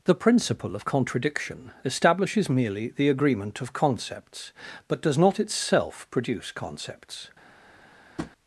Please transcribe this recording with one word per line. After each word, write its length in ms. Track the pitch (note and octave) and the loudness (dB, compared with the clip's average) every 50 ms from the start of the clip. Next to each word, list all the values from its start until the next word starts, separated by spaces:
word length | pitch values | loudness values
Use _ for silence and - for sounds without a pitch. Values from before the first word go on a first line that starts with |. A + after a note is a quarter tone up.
| _ | _
The 100 | - F3 | 2 2
principle 600 | - - A3+ A#3+ A3+ - - A2 - - F#2+ F2 | 4 4 4 4 4 4 2 -4 -4 -4 -8 -8
of 80 | G#2 - | -6 -6
contradiction 880 | - - C#3 B2 - - B2+ C3 D3+ - - - - D3+ - - - - - - | 0 0 0 0 0 -2 -2 -2 -2 -4 -4 -8 -8 -12 -14 -16 -20 -20 -8 -6
establishes 640 | C3+ - - - E3+ E3+ F#3 G3 - - A3 F3 - | -6 -2 4 4 4 6 4 0 0 0 0 2 2
merely 400 | C3 B2+ B2 G#2+ G2 G#2 A2 - | 2 2 2 0 -2 -4 -6 -6
the 180 | - - C#3+ | -2 0 2
agreement 540 | D3 D3 C3 C#3+ D3 B2 G2+ G2 G#2 - - | 2 2 4 4 2 2 2 -2 -6 -8 -8
of 100 | B2+ - | -10 -10
concepts, 800 | - - D#3+ D3 A#2+ - - - - - _ _ - - - - _ - - - - - _ | -2 0 2 2 2 0 -6 -10 -12 -14 _ _ -18 -18 -18 -18 _ -20 -18 -18 -18 -20 _
but 120 | _ D3+ C3 | _ -6 -2
does 160 | - E3 C3+ | 0 0 4
not 240 | C#3 F3 G3 F#3 - | 6 6 4 4 2
itself 680 | G#3 G#3+ - - - - G3 C#3+ F2 D#2+ - - - _ | -4 -4 -4 -6 -2 2 2 2 2 0 -8 -16 -18 _
produce 420 | - C3+ A#2 - A#2 F2 - - | -4 -4 -2 -2 -4 -6 -6 -10
concepts. 800 | - - - E2 D2 - - - - _ - - - - - - _ - - - - - - - - - - - - - - - - - - - _ _ _ | -10 -10 -10 -10 -10 -12 -12 -14 -14 _ -18 -18 -18 -18 -18 -20 _ -20 -20 -20 -20 -20 -20 -20 -20 -20 -20 -20 -20 -20 -20 -16 -12 -12 -12 -12 _ _ _